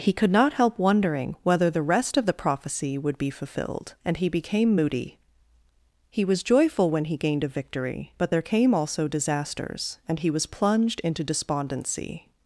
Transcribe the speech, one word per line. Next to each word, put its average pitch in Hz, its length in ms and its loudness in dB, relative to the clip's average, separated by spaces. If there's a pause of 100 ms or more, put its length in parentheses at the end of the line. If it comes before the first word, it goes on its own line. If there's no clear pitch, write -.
He 190 120 2
could - 180 2
not 247 220 4
help 240 260 2
wondering 185 640 2
whether 175 260 2
the 160 140 -2
rest 180 340 0
of 247 80 2
the 185 80 2
prophecy 139 640 -4
would 143 220 -4
be 139 100 -2
fulfilled, - 640 -8 (100)
and 170 140 -2
he 175 120 -2
became 208 460 2
moody. 143 460 0 (920)
He 214 140 -2
was 185 180 2
joyful 247 480 4
when 151 160 0
he 156 120 -4
gained 147 260 0
a 143 60 -2
victory, 135 680 -6
but 175 140 0
there 165 140 2
came 233 320 4
also 156 320 -2
disasters, - 920 -4 (100)
and 160 120 -2
he 165 100 0
was 151 160 -2
plunged 220 540 0
into 165 240 -2
despondency. 143 1040 -6 (160)